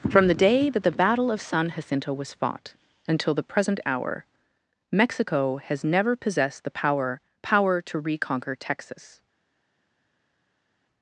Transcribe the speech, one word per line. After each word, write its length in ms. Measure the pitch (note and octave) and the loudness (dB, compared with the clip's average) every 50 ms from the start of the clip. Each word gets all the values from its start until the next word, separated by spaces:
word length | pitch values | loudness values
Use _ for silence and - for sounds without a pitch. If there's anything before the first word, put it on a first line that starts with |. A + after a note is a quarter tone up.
| - - | -2 4
From 180 | - G3 F#3+ | 4 6 6
the 60 | F3+ | 6
day 400 | E3+ - F#3+ G3 A#3+ C4+ C#4+ C#4+ | 4 6 4 4 6 4 2 2
that 140 | B3+ G#3+ - | 0 0 0
the 80 | F3+ D#3 | 0 2
battle 380 | - F3+ G3+ A#3 B3 B3 B3 | 2 2 2 2 2 0 -2
of 100 | A3 G3+ | -2 -4
San 320 | - - - D#3+ D#3+ E3+ D#3+ | -4 -2 -2 0 0 -2 -4
Jacinto 380 | E3 - - C#3 C#3 - D3+ C#3 | -8 -6 -4 -4 -4 -2 -4 -6
was 200 | C3+ C#3 - - | -6 -8 -10 -6
fought 400 | _ C3+ B2 - - _ - - _ _ _ _ _ _ | _ -4 -4 -4 -6 _ -20 -20 _ _ _ _ _ _
until 280 | - D#3+ D3+ - E3 D3 | -2 -2 0 2 0 0
the 80 | C#3+ - | 0 -2
present 360 | - - G#3 G3 G3+ G3 - - | 0 0 0 2 2 -2 -2 -2
hour 400 | C#3 C3 B2+ - - - - - _ _ _ _ _ _ _ _ _ _ _ _ _ | -4 -4 -2 -2 -4 -6 -8 -10 _ _ _ _ _ _ _ _ _ _ _ _ _
Mexico 680 | - F#3+ A3+ A#3+ - - A#3 - E3 C#3+ C3+ C3+ C3 | 2 2 2 2 2 -4 -2 0 0 0 0 0 -2
has 280 | C#3 - - - C#3 - | -4 -4 -6 -6 -2 0
never 300 | D#3 E3+ F#3 G3+ A#3+ B3 | 2 2 2 2 0 -2
possessed 480 | A#3+ - A3 F3+ D#3+ C3+ C#3 - - _ | -2 -2 -2 0 0 0 -2 -4 -8 _
the 80 | C#3 | -8
power 500 | _ - - D3 C#3+ C#3 C3 B2+ B2+ C3+ _ _ _ _ - | _ -2 0 0 2 2 0 -2 -4 -8 _ _ _ _ -4
power 380 | - G#3+ G#3 G3+ F#3+ F#3 F3 E3+ | 0 2 4 4 4 2 0 -2
to 160 | - - D#3+ | -4 -6 -4
reconquer 560 | D3 D#3+ D3+ D3+ - - C#3 B2+ - C#3 C3 | -2 -2 -4 -4 -2 -2 -2 -2 -2 -4 -8
Texas. 680 | _ - - C#3+ - - - - - - - - _ _ _ _ _ _ _ _ _ _ _ _ _ _ _ _ _ _ _ _ _ _ _ _ _ _ _ _ _ _ _ _ _ _ _ _ _ | _ -6 -6 -6 -6 -6 -16 -16 -16 -16 -20 -20 _ _ _ _ _ _ _ _ _ _ _ _ _ _ _ _ _ _ _ _ _ _ _ _ _ _ _ _ _ _ _ _ _ _ _ _ _